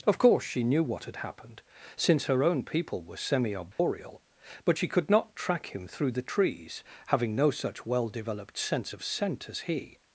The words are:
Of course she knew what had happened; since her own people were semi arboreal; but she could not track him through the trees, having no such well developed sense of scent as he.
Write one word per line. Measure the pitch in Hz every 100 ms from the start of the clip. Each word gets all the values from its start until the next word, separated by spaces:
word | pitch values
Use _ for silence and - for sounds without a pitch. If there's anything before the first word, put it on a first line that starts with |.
| -
Of | -
course | 247 170
she | - -
knew | 117 151
what | 147 98
had | - -
happened; | 104 - 120 113 _ - -
since | - - 156
her | - 131
own | 151 160
people | - 160 165 95
were | 82 95
semi | - 139 117
arboreal; | 98 87 - 170 90 - - _ _ - -
but | - 160
she | 185
could | 180 147
not | 208 - -
track | - 170 -
him | - 92
through | - 139
the | 120 -
trees, | - 185 87 82 - - - -
having | 127 117
no | 107 147
such | - 123 - 117
well | 123 113
developed | 113 107 104 101 -
sense | - 139 -
of | 98
scent | - - 202 139 -
as | 101
he. | - 160 - - _